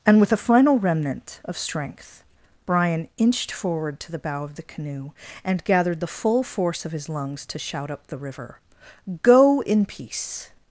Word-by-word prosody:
And 210 0 +8
with 205 0 +5
a 225 - +5
final 250 +5 +5
remnant 160 - -3
of - - -8
strength, - - -7 0.4
Brian 175 -2 +1
inched 240 +2 +2
forward 155 -6 -4
to 165 - -12
the 165 - -7
bow 145 -1 -6
of 145 0 -11
the 165 - -11
canoe 145 -3 -10 0.3
and 185 -3 -2
gathered 180 -3 +2
the 175 - -4
full 225 +8 0
force 180 -9 -3
of 165 - -7
his 155 -2 -8
lungs 140 -2 -7
to 155 - -8
shout 145 -1 -6
up 145 0 -11
the 155 - -9
river: 135 -1 -12 0.6
"Go 270 +3 +8
in 210 0 +2
peace!" - - -8
170 Hz, 180 wpm, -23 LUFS, 150-210 Hz, 0.6 s, And